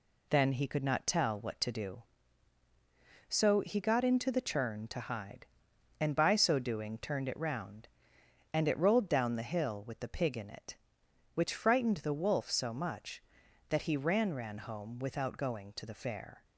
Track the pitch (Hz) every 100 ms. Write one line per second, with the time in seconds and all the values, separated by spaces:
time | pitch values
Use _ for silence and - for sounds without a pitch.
0 | _ _ _ 147 135 131 139 139 135 131
1 | - 170 123 104 113 - - 113 98 104
2 | - _ _ _ _ _ _ _ _ _
3 | - - _ - 214 208 - 208 220 226
4 | 254 254 262 254 - 147 123 107 110 127
5 | 110 113 98 - - _ _ _ _ _
6 | 151 143 160 208 - 143 123 110 107 110
7 | - 139 131 - 160 123 101 104 - _
8 | _ _ _ _ _ 160 156 - 185 240
9 | 202 139 120 117 113 170 135 104 107 113
10 | 117 - 160 123 101 - - - _ _
11 | _ _ _ - 170 - 226 254 233 208
12 | 151 147 190 160 - - 123 117 170 104
13 | - - _ - - _ _ 151 - 143
14 | 143 208 214 139 113 104 - 107 104 120
15 | 135 151 131 - 135 110 98 - 113 107
16 | 127 104 - - _